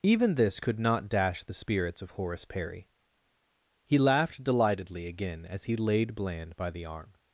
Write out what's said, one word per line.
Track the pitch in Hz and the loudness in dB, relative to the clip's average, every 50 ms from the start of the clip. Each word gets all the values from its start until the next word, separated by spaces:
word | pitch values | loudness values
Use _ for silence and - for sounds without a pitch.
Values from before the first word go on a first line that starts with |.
| - | 6
Even | 196 226 220 240 220 170 | 4 4 6 4 2 4
this | 127 113 101 - | 4 4 4 2
could | - - 131 110 110 | -2 -4 -2 -2 0
not | 113 113 113 101 - 101 | 2 2 2 2 0 0
dash | 110 101 95 92 90 - - | 2 2 2 2 0 -4 -10
the | - - | -12 -12
spirits | - - - 110 98 90 85 85 - | -10 -4 0 0 0 0 -2 -4 -8
of | 95 92 | -14 -12
Horace | - - 95 87 87 - - | -8 -6 -4 -4 -6 -8 -10
Perry. | _ - 95 82 - 90 87 - _ _ _ _ _ _ _ _ _ _ _ _ _ _ _ _ _ _ _ _ | _ -6 -6 -6 -6 -8 -12 -16 _ _ _ _ _ _ _ _ _ _ _ _ _ _ _ _ _ _ _ _
He | _ 147 | _ 4
laughed | 139 135 135 135 147 160 - - - 131 | 6 6 6 6 4 2 0 -4 -6 -2
delightedly | 135 127 120 113 104 101 92 92 92 90 87 85 | 0 4 4 4 4 2 0 -4 -10 -8 -8 -8
again | 87 87 90 101 90 82 80 85 | -8 -6 -6 -6 -6 -6 -8 -10
as | 85 90 101 - | -10 -10 -8 -4
he | - 117 | -4 -2
laid | 107 110 107 107 110 113 113 107 | 0 2 2 4 2 2 0 -2
Bland | 107 101 95 85 82 80 82 82 | -4 -4 -4 -4 -6 -8 -12 -8
by | - 92 87 | -6 -6 -6
the | 85 87 82 | -6 -8 -10
arm. | 80 80 80 80 - - _ _ _ | -8 -10 -10 -12 -16 -20 _ _ _